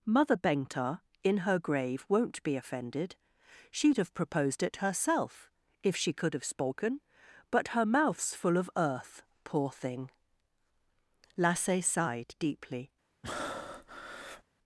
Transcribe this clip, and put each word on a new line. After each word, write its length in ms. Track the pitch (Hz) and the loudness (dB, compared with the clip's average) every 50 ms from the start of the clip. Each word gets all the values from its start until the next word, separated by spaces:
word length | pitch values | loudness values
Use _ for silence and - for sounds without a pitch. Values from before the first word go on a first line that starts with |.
| _ | _
Mother 300 | 214 220 269 302 - 262 | 4 4 4 6 4 2
Bengta 640 | 180 - 185 147 143 135 - - 147 127 127 156 - _ _ _ _ - | 2 4 2 2 2 0 -2 -4 -2 -2 -2 -4 -6 _ _ _ _ 2
in 140 | 190 202 | 2 2
her 220 | 202 170 202 190 180 | 4 2 2 0 0
grave 460 | - - 147 139 131 127 127 131 - _ | 2 0 0 0 0 -2 -4 -6 0 _
won't 320 | 196 214 247 - - - _ | 2 2 2 0 -4 -6 _
be 120 | 156 139 | -2 -2
offended; 600 | 131 - - 135 127 123 120 - 139 175 185 - _ _ _ _ _ _ - - - - _ | -2 -4 -6 -8 -6 -6 -6 -4 -4 -4 -4 -8 _ _ _ _ _ _ -20 -20 -20 -20 _
she'd 280 | - - - 302 269 | -4 4 4 6 6
have 160 | - 180 - _ | 6 2 0 _
proposed 500 | - 165 - - 165 143 139 - - 190 | -4 -4 0 2 2 2 2 0 0 -2
it 140 | - - | -2 -2
herself, 720 | - 196 196 190 - - 311 311 185 123 - - - - _ _ _ _ _ _ _ - | -2 -2 0 0 0 2 2 2 2 0 -2 -6 -20 -20 _ _ _ _ _ _ _ 0
if 120 | 190 175 | 0 0
she 180 | - - 175 151 | 2 0 -2 -2
could 200 | - - 160 - | 0 -2 -2 -2
have 120 | 135 - | -2 -6
spoken; 560 | - - - 139 131 135 - 214 226 262 294 _ _ _ - - - - - - _ | -8 -4 -2 -2 -2 0 -2 -2 -2 -2 -4 _ _ _ -20 -20 -20 -20 -20 -6 _
but 200 | - 240 - - | 0 0 0 2
her 160 | - 233 226 | 0 2 2
mouth's 500 | 214 226 294 311 262 175 - - - - | 4 4 4 4 2 0 -2 -4 -6 -6
full 220 | - - 180 170 | -2 0 2 2
of 120 | 180 180 - _ | 2 0 0 _
earth, 480 | - 165 147 131 120 - - - - - _ _ _ _ | 0 0 0 0 -4 -8 -12 -20 -20 -20 _ _ _ _
poor 280 | - - 151 139 135 | -4 -2 -2 -2 -2
thing!" 400 | - - - 127 123 127 131 127 _ _ _ _ _ _ _ _ _ _ _ _ _ _ _ _ _ _ _ _ _ _ _ _ _ | -6 -6 -8 -8 -6 -6 -10 -12 _ _ _ _ _ _ _ _ _ _ _ _ _ _ _ _ _ _ _ _ _ _ _ _ _
Lasse 480 | - 175 170 175 - - - 185 185 170 | 0 2 2 2 0 0 0 0 0 0
sighed 500 | - - 175 151 127 120 117 120 - - _ | 0 0 0 -2 -2 -4 -6 -8 -12 -8 _
deeply. 520 | 170 151 139 _ - - 127 123 131 - _ _ _ _ _ _ - 117 - - 117 - - - - - - - - - - - - - - - - - - - _ _ _ _ _ | -2 -2 -2 _ -10 -10 -10 -10 -10 -12 _ _ _ _ _ _ -12 -10 -8 -6 -6 -6 -8 -10 -10 -12 -16 -16 -18 -18 -18 -16 -16 -16 -16 -14 -14 -16 -16 -18 _ _ _ _ _